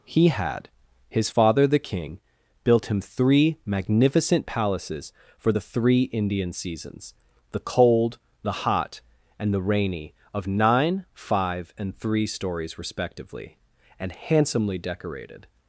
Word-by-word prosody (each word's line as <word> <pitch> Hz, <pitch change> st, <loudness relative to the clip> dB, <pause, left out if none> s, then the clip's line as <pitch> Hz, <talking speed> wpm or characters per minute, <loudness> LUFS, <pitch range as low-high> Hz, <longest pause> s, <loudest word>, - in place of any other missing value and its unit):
He 170 Hz, +2 st, +5 dB
had; -, -, -4 dB, 0.4 s
his 110 Hz, -1 st, 0 dB
father, 115 Hz, +6 st, +5 dB
the 145 Hz, +1 st, +3 dB
King, 90 Hz, -, -8 dB, 0.4 s
built 115 Hz, -2 st, +4 dB
him 100 Hz, -2 st, 0 dB
three 140 Hz, -, +3 dB
magnificent 125 Hz, -, +2 dB
palaces 95 Hz, -9 st, -4 dB, 0.3 s
for 110 Hz, -, +1 dB
the 105 Hz, -1 st, 0 dB
three 125 Hz, +4 st, +2 dB
Indian 100 Hz, -6 st, -2 dB
seasons 85 Hz, -1 st, -9 dB, 0.4 s
the -, -, -4 dB
cold, 115 Hz, -1 st, +4 dB, 0.2 s
the -, -, -4 dB
hot, -, -, -1 dB, 0.4 s
and 105 Hz, -1 st, -1 dB
the 100 Hz, -, 0 dB
rainy 95 Hz, -6 st, -2 dB, 0.2 s
of 100 Hz, -2 st, -5 dB
nine, 125 Hz, -, +2 dB
five, 90 Hz, -4 st, -3 dB
and 95 Hz, -3 st, -7 dB
three 110 Hz, -1 st, -1 dB
stories 85 Hz, -6 st, -6 dB
respectively, -, -, -9 dB, 0.4 s
and 95 Hz, 0 st, -7 dB
handsomely 120 Hz, -, +1 dB
decorated. 90 Hz, 0 st, -10 dB
110 Hz, 125 wpm, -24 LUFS, 95-125 Hz, 0.4 s, He